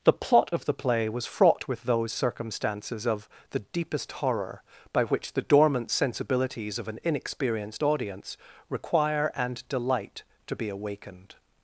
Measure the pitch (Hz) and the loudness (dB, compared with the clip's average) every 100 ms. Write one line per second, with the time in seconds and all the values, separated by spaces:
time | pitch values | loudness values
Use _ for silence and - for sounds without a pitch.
0 | - - - 240 - - - 139 131 117 | 4 4 4 4 4 -2 -2 -2 0 2
1 | 110 117 - - 185 - - 123 120 117 | 0 -4 -8 6 6 6 -2 -4 0 0
2 | 113 - 127 - 113 - 117 104 - 113 | 0 0 -2 -2 -8 -4 -4 -4 -6 -4
3 | 117 107 - - _ 131 - 170 165 147 | -2 -2 -6 -20 _ -8 -4 -6 -4 -6
4 | - - 135 113 98 113 _ - - 127 | -6 -4 -2 -2 -4 -8 _ -20 -2 0
5 | 117 127 - - - 143 151 131 113 - | 2 0 0 -6 4 6 6 2 -2 0
6 | 135 - 107 127 127 127 107 104 110 110 | 0 -2 -2 0 0 -4 -6 -6 -6 -4
7 | - 139 - - 127 110 104 - 147 151 | -2 -2 -4 -4 -2 0 -4 -2 0 0
8 | 104 95 - - - - _ 135 - 165 | -4 -8 -12 -16 -18 -20 _ -8 0 2
9 | 151 151 147 - 123 123 - 131 120 123 | 2 0 0 0 -4 -4 -4 -2 2 0
10 | 98 - - _ - - 107 98 104 101 | -2 -14 -20 _ -10 -4 -4 -4 -6 -8
11 | - 90 98 - _ _ | -12 -16 -20 -20 _ _